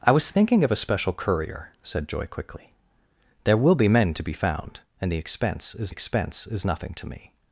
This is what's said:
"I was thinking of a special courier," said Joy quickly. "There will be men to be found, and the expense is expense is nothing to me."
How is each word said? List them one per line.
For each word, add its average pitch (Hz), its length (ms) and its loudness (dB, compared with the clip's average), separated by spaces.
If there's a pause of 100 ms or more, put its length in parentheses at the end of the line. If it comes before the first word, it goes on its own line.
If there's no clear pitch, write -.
"I 123 80 6
was 147 200 4
thinking 208 320 4
of 127 80 2
a 107 40 2
special - 380 -2
courier," 78 560 -4 (140)
said 78 240 -6
Joy 73 180 -6
quickly. - 480 -14 (720)
"There 107 140 4
will 151 180 6
be 120 120 4
men 104 280 4
to - 80 -4
be 78 100 -4
found, - 460 -4 (200)
and 90 120 -2
the 82 60 -2
expense - 580 -2
is 110 180 -6
expense - 580 -4
is 110 180 -6
nothing 85 300 -4
to - 140 -10
me." - 240 -16 (180)